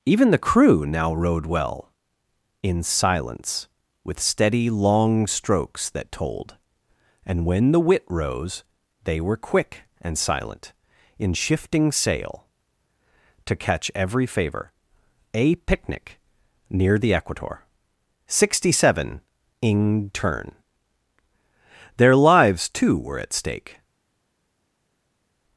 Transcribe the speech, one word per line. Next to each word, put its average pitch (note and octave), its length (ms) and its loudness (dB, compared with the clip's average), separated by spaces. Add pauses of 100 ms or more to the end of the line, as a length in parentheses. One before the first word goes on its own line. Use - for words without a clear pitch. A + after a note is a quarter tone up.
Even G#3+ 260 4
the D3+ 60 4
crew F#3+ 480 4
now D#2+ 280 -2
rowed E2 320 0
well. D#2+ 460 -4 (720)
In F2+ 180 0
silence, E2 840 -4 (360)
with - 160 -8
steady A#2 500 0
long A2 580 2
strokes - 640 -4
that - 200 -12
told, A1 440 -8 (680)
and E2+ 220 -2
when G2 260 2
the E3+ 80 4
wit E3+ 300 0
rose D2+ 540 -6 (400)
they D#2+ 180 -4
were F#2 160 -4
quick - 460 -6 (180)
and D#2+ 160 -6
silent - 560 -8 (440)
in G2 160 -2
shifting D#3 580 -2
sail - 540 -4 (1000)
to G#2 100 -4
catch - 380 -4
every G2+ 320 -2
favor - 460 -6 (600)
A C#3 220 2
PICNIC - 640 -6 (520)
NEAR F#2+ 260 2
THE G#2+ 160 0
EQUATOR. - 480 -6 (640)
Sixty - 480 0
seven D#2+ 480 0 (400)
ing G#2 520 2
turn. C2+ 400 -4 (1400)
Their B2+ 180 8
lives C#3 540 6
too F#3 280 0
were B1+ 220 -8
at - 140 -10
stake. - 460 -8 (1800)